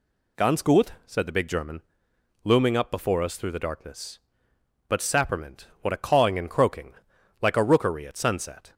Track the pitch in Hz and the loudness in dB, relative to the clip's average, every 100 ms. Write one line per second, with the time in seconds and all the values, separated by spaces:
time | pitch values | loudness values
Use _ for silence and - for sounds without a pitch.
0 | _ _ _ - 107 160 - 156 233 - | _ _ _ 0 0 2 4 4 4 -6
1 | _ - 87 87 82 85 76 82 _ _ | _ -4 -2 -2 -2 -4 -4 -12 _ _
2 | _ _ _ _ 104 120 127 117 - 98 | _ _ _ _ 2 4 4 0 -2 -4
3 | - 90 87 - 98 85 82 78 - - | -2 0 -2 -6 -8 -6 -6 -8 -14 -16
4 | - - _ _ _ _ _ _ _ 104 | -16 -18 _ _ _ _ _ _ _ -4
5 | - 143 135 87 73 - - _ 101 92 | 0 -2 0 -4 -8 -18 -20 _ -6 -4
6 | - 143 113 92 85 - 120 - 67 - | 2 4 4 0 -4 2 0 0 -18 -20
7 | _ _ _ _ 107 113 110 156 95 78 | _ _ _ _ 0 2 4 4 2 -4
8 | 71 - 127 92 - 67 - | -12 -4 -2 -2 -8 -16 -20